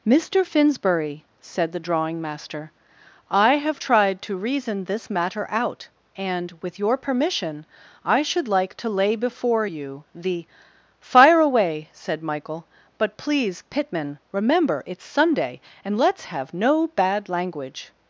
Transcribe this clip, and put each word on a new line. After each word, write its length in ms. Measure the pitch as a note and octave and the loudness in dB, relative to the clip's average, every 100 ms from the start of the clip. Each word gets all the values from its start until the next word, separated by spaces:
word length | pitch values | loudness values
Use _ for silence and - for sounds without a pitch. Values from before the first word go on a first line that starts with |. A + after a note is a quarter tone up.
'Mister 400 | G#3+ C#4+ - F#4+ | 4 2 4 0
Finsbury,' 800 | F4+ D4+ D4 C4 F#3+ E3+ D3+ D3+ _ _ | 2 4 4 4 0 0 -2 -8 _ _
said 320 | - - E3 | -8 -2 -2
the 120 | F3 E3+ | -2 -2
drawing 360 | E3 D#3+ E3 | 0 0 -4
master, 500 | D#3 D3+ - D3+ D#3 _ _ _ - _ _ | -6 -10 -10 -10 -12 _ _ _ -20 _ _
'I 260 | F#3+ A3 C#4+ | 2 4 4
have 260 | D4+ D4+ | 0 -6
tried 420 | - A3+ G3+ F#3+ | 2 4 4 0
to 160 | - F#3 | -6 -6
reason 460 | G#3+ C#4 B3 G3 | -2 -4 -4 -6
this 260 | F3+ G#3+ - | -4 -6 -4
matter 380 | F#3+ F3 A3 - | -4 -2 -4 -4
out, 380 | A3 A#3 B2+ - _ _ - | -4 -4 -6 -18 _ _ -10
and, 360 | F#3+ F3+ F3 F3 | -4 -4 -6 -8
with 160 | F3+ F#3 | -12 -4
your 180 | G3+ C4 | -2 -2
permission, 720 | - B3 D#4+ - E3+ D3+ D#3 - - _ - | -2 0 0 -2 -6 -8 -14 -20 -20 _ 0
I 160 | A#3 | 0
should 260 | D4 F4 B3+ | 0 -4 0
like 280 | F#3+ F#3 - | 0 0 -6
to 140 | A#3 | -4
lay 260 | G3 G3+ A3 | 0 0 0
before 500 | A#3+ - B3 A3+ | -4 -2 -2 0
you 400 | G#3 D#3 C#3 C#3 - | -2 -6 -10 -12 -16
the.' 320 | E3+ F3+ F3 E3 _ _ _ _ _ | -8 -4 -4 -8 _ _ _ _ _
'Fire 400 | - B3+ C#4 E4 | 4 8 8 8
away,' 480 | D4+ B3 F3+ D3+ D#3 | 4 4 2 -2 -10
said 280 | - - D#3 | -12 -6 -4
Michael; 440 | D#3+ D3+ - D#3+ - _ _ _ | -4 -6 -6 -10 -12 _ _ _
'but 180 | G#3+ - | -4 -2
please, 480 | - D4 A3 F3 _ | -2 0 0 -4 _
Pitman, 480 | C#4+ C#4+ E3+ D3 D3 _ | -6 -4 -4 -4 -8 _
remember 520 | G3 A3 E4+ C#4+ C#3+ - | -2 2 2 2 -2 -6
it's 200 | F3+ - | -12 -4
Sunday, 560 | - E4 A#3+ C3 C3 - - | 0 2 2 -2 -6 -20 -14
and 140 | G3 G#3 | -6 0
let's 300 | D#4 - - | 0 0 -8
have 260 | D#3 C3+ | -8 -6
no 360 | E3+ A#3 D#4 D#4+ | 0 2 2 0
bad 420 | - F#3 G3+ G3 | 0 0 0 -2
language. 640 | F3 F#3 D#3 C3+ - - _ | -4 -4 -6 -10 -12 -18 _